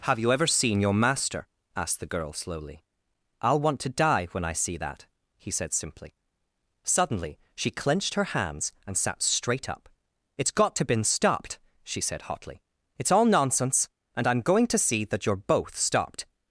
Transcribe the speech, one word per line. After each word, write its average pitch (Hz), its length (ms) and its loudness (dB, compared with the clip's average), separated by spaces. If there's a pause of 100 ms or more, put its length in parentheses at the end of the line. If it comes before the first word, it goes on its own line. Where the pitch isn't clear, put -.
"Have 131 120 0
you 117 160 2
ever 151 140 2
seen 107 340 2
your 101 140 2
master?" 120 520 0 (280)
asked 87 240 -4
the 82 120 -10
girl 78 220 -4
slowly. 78 480 -10 (580)
"I'll 131 200 2
want 147 220 0
to 135 160 -6
die 143 340 2
when 92 120 -4
I 82 80 -2
see 85 260 -4
that," 71 280 -8 (320)
he - 140 -10
said 82 220 -4
simply. - 420 -8 (680)
Suddenly 87 540 -2 (180)
she - 140 -2
clenched - 460 -2
her 202 180 -2
hands 78 400 -4 (140)
and 95 100 -4
sat - 240 -2
straight - 480 -2
up. - 200 -10 (500)
"It's 139 100 4
got - 280 2
to 156 80 0
been 113 180 2
stopped," - 560 0 (240)
she - 180 -8
said 78 220 -4
hotly. - 400 -12 (340)
"It's - 140 0
all 208 140 6
nonsense, 135 640 2 (260)
and 120 100 -2
I'm 120 160 2
going 202 280 4
to 220 100 0
see 107 260 0
that - 220 -2
you're 101 160 0
both - 340 0
stopped." - 480 -2 (240)